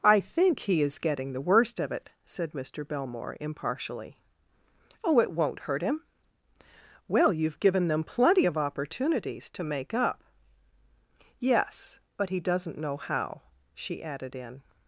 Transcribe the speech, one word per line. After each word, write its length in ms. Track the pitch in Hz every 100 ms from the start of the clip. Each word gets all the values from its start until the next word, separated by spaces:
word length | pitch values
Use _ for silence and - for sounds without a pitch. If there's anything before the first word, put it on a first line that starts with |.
"I 160 | 208 208
think 420 | 190 - 370 294
he 200 | - 165
is 160 | 143 -
getting 360 | 160 139 135
the 140 | 131 156
worst 320 | 208 233 -
of 120 | 139
it," 180 | 127 - _
said 300 | - - 160
Mister 280 | 151 127 -
Belmore 540 | 147 147 135 120 - -
impartially. 760 | 156 151 127 123 - 120 110 - _ _ _ _ _ _ _ _
"Oh, 160 | 359 277
it 120 | 202
won't 380 | 160 147 - -
hurt 140 | 143
him." 180 | 180 311 _ _ _ _ _ _ - - - - -
"Well, 240 | 196 -
you've 280 | 160 160 -
given 280 | 196 185 170
them 160 | 156
plenty 440 | 156 - 262 381
of 120 | 226 151
opportunities 920 | 143 - 147 - 285 294 147 117 -
to 140 | -
make 280 | 156 147 127
up." 300 | 226 226 - _ _ _ _ _ _ _ _ _ _ _ _
"Yes, 580 | 247 220 - - - - _ -
but 120 | 196
he 100 | 185
doesn't 400 | 175 180 175 -
know 180 | 151 143
how." 440 | - 139 92 - _ _ _
She 260 | - - 175
added 360 | 160 139 131 127
in 260 | 120 131 _ _